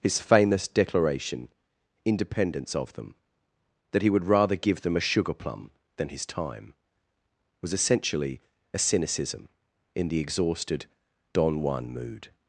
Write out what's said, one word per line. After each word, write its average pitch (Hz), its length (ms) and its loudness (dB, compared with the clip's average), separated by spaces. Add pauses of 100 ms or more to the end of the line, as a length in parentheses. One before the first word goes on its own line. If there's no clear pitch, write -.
His - 180 0
famous 101 480 6
declaration 76 800 0 (540)
independence 92 720 -2
of 65 180 -4
them 53 220 -14 (760)
that 101 100 2
he 104 80 4
would 98 160 2
rather 101 300 4
give 95 260 0
them 85 160 0
a 85 40 2
sugar 85 320 0
plum 52 360 -10 (280)
than 73 120 -4
his 67 160 -10
time 60 480 -10 (880)
was 85 120 -4
essentially 73 680 0 (320)
a 87 60 -6
cynicism - 720 -2 (440)
in 87 140 -2
the 80 120 -2
exhausted 82 640 -2 (480)
Don 80 280 2
Juan 64 300 -4
mood. 58 380 -10 (180)